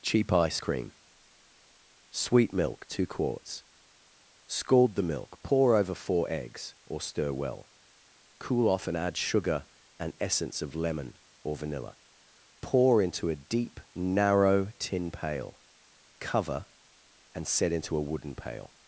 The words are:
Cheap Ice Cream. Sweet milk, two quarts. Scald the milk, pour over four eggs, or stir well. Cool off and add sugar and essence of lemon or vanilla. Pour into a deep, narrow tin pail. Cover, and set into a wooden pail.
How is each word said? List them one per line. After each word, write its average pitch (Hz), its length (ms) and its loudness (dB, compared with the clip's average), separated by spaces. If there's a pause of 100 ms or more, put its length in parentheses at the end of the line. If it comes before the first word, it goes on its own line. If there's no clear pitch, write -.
Cheap 104 300 2
Ice 85 260 4
Cream. 62 340 -4 (1160)
Sweet - 440 2
milk, 78 340 -2
two - 180 -2
quarts. - 600 -6 (840)
Scald 123 480 4
the 98 80 0
milk, 73 400 -6
pour 131 320 4
over 92 180 2
four 87 380 0
eggs, 64 440 -8 (100)
or 76 160 -8
stir 73 320 -4
well. 65 340 -6 (720)
Cool 120 300 2
off 95 180 2
and 82 80 -2
add 85 220 -2
sugar 82 480 0 (340)
and 82 220 -4
essence 87 400 -2
of 71 120 -8
lemon 78 440 -4 (260)
or 76 140 -4
vanilla. 69 400 -6 (640)
Pour 127 400 4
into 90 260 0
a 80 80 0
deep, 113 460 -4 (120)
narrow 98 880 4
tin 87 320 -4
pail. 69 480 -6 (600)
Cover, 80 460 -2 (640)
and 82 140 -8
set 87 260 0
into 80 240 -2
a 76 60 0
wooden 73 320 -6
pail. 55 400 -12 (140)